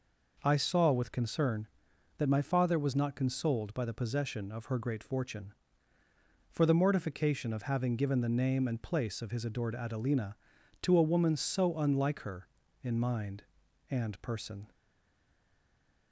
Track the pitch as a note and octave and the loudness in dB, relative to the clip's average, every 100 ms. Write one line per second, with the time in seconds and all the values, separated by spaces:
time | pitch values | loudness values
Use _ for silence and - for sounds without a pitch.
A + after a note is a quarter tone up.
0 | _ _ _ _ C#3+ D3 - F3+ E3+ B2 | _ _ _ _ 0 0 2 4 4 4
1 | A#2+ - A2+ - C#3 A2 G#2+ _ _ _ | 0 -2 -4 0 0 -2 -8 _ _ _
2 | _ - C#3 C#3+ C#3 F3+ F3+ E3 C#3+ C3 | _ -2 2 2 2 2 2 2 0 0
3 | C#3+ - C3 - D#3+ B2 G#2 B2+ A#2 A2+ | -2 0 -2 0 0 0 -2 -4 -4 -4
4 | A#2+ C#3 C#3 A#2 G2 A2+ - B2+ A#2+ A2 | -2 -2 -4 -6 -6 -8 -4 -4 -2 -6
5 | - C3 B2 G#2 G2+ - _ _ _ _ | -4 -4 -4 -8 -12 -18 _ _ _ _
6 | _ _ _ _ _ - D#3+ E3 F#3+ F#3+ | _ _ _ _ _ 2 4 6 4 2
7 | D#3 - D3+ C#3+ A#2+ A2 B2 C3+ B2+ A#2 | 0 0 0 0 -4 -4 -2 0 0 0
8 | C3+ C3 A#2+ A#2 C3 C3+ B2+ A2+ - E3 | 2 2 2 2 2 2 0 -2 -2 -2
9 | A2 - G#2+ A#2+ A2+ A2 A#2 A#2 A#2 A2 | -2 -4 -6 -4 -4 -2 -4 -4 -6 -2
10 | B2 C#3+ G2+ - _ _ _ _ - F3+ | 0 0 0 -10 _ _ _ _ 4 4
11 | D#3 F3 E3 D#3 - - F#3 D#3 D3 C#3 | 6 4 2 2 -2 0 0 2 2 2
12 | C#3 - G#2 F#2 - _ _ _ B2+ A#2 | 0 -2 -8 -10 -14 _ _ _ -2 0
13 | A#2+ A#2 G2+ G2 _ _ _ _ _ C3 | 0 0 -4 -8 _ _ _ _ _ -2
14 | A2+ G#2 - A2+ - G2+ G2+ _ _ _ | -2 -6 -6 -6 -6 -10 -12 _ _ _
15 | _ _ _ _ _ _ _ _ _ _ | _ _ _ _ _ _ _ _ _ _
16 | _ | _